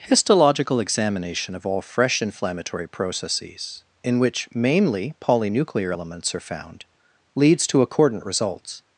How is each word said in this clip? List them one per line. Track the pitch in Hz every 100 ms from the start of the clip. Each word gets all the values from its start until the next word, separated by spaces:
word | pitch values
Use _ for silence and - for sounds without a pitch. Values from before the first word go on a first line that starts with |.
Histological | - 254 - 196 147 147 139 127
examination | 98 - 107 98 87 85 -
of | 92
all | 98 95
fresh | - - 127 -
inflammatory | 107 - 95 90 - 87 85
processes, | - 95 - - - 87 - - - _ _
in | 123 123
which | 123 - -
mainly | 120 120 170 196 98 110 -
polynuclear | - 120 104 110 156 110 92
elements | 87 85 85 -
are | 90
found, | - 80 78 82 - _ _ _ _
leads | - 147 170 -
to | 143
accordant | 123 - 151 107
results. | 98 90 104 85 - - _